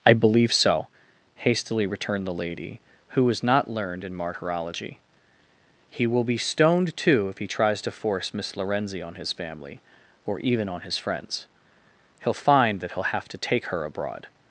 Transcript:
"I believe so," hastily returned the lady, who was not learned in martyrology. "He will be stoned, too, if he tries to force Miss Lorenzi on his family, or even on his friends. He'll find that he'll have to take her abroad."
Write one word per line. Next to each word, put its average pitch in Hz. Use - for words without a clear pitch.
"I 117
believe 113
so," 85
hastily 113
returned 98
the 92
lady, 87
who 131
was 120
not 123
learned 95
in 92
martyrology. 87
"He 120
will 120
be 117
stoned, 170
too, 110
if 98
he 104
tries 107
to 110
force 101
Miss 101
Lorenzi 98
on 85
his 87
family, 78
or 98
even 117
on 90
his -
friends. -
He'll 120
find 117
that 90
he'll -
have 98
to -
take -
her 82
abroad." 69